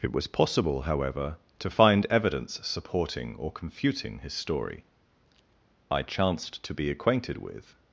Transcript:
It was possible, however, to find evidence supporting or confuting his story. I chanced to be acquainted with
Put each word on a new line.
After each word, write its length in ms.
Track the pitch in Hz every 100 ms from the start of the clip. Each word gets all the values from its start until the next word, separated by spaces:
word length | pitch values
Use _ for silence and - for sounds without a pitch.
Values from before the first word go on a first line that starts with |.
It 100 | 64
was 160 | 67 76
possible, 540 | - - - 82 67
however, 560 | 69 73 67 67 71 80 _ _
to 100 | 95
find 360 | - 110 101
evidence 540 | 101 113 104 69 60 -
supporting 720 | - - - 90 82 - 58 53
or 140 | -
confuting 680 | - 82 - 139 135 - 55
his 140 | 73
story. 520 | - - 76 50 50 _ _ _ _ _ _ _ _ _ _ _
I 120 | 71
chanced 600 | 67 - 95 82 - -
to 100 | -
be 160 | 78 73
acquainted 480 | 73 - 127 - 76
with 420 | 50 53 - _ _